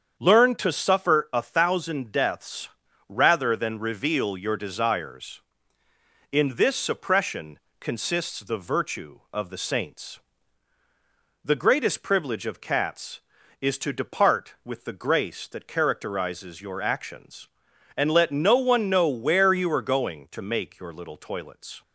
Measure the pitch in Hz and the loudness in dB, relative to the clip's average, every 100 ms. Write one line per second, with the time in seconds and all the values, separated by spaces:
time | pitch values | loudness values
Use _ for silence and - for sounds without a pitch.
0 | _ _ 135 220 247 247 185 143 - 190 | _ _ 6 8 8 4 -2 0 2 2
1 | 180 156 147 120 - 165 175 185 160 147 | 6 4 4 -2 0 0 2 0 -2 -6
2 | 117 135 117 87 - - - _ _ _ | -4 0 0 -2 -10 -12 -14 _ _ _
3 | _ 101 147 170 127 110 113 110 110 104 | _ 4 6 6 2 2 0 -2 -4 -2
4 | 143 151 107 95 101 107 101 92 117 98 | -2 0 0 -2 -2 -2 -4 0 0 0
5 | 73 64 - - _ _ _ _ _ _ | -4 -14 -18 -18 _ _ _ _ _ _
6 | _ _ _ 143 143 120 247 254 - 139 | _ _ _ 0 0 2 2 2 -4 -6
7 | - 185 185 98 78 73 _ _ - 120 | 2 0 0 -8 -10 -18 _ _ -8 -6
8 | - 175 - - 101 110 87 156 160 - | -2 -4 -4 -12 -6 -6 -2 -4 -2 -8
9 | 76 67 _ - 92 95 - 127 80 - | -10 -18 _ -6 -6 -8 -4 -4 -4 -12
10 | - - _ _ _ _ _ _ _ _ | -18 -18 _ _ _ _ _ _ _ _
11 | _ _ _ _ 123 139 175 285 233 - | _ _ _ _ -4 2 4 2 0 -4
12 | - 196 147 107 110 95 - 139 87 - | 0 0 0 -4 -4 -8 -2 -2 -2 -6
13 | - - _ _ _ _ 139 135 147 127 | -16 -16 _ _ _ _ -4 -2 -6 -6
14 | 127 - 196 107 - - - 120 - - | -8 2 4 4 -4 -18 -12 -8 -8 -6
15 | 127 160 98 - - 110 - 165 151 123 | 0 0 0 -8 -12 -12 -6 0 0 0
16 | 110 98 92 87 92 85 98 95 107 135 | -4 -2 -2 -6 -12 -12 -10 -4 -2 -4
17 | - 67 - - - _ _ _ _ - | -6 -16 -18 -20 -20 _ _ _ _ -2
18 | 151 160 170 143 170 254 254 240 202 190 | 2 4 4 2 4 4 4 2 2 2
19 | 165 120 123 180 190 185 180 147 113 135 | 2 0 0 2 2 2 0 -2 0 -2
20 | 117 78 71 - 98 113 90 _ 87 80 | -2 -6 -12 -10 -4 -4 -4 _ -12 -12
21 | 85 78 - 95 73 - - - _ | -12 -14 -8 -8 -8 -16 -18 -18 _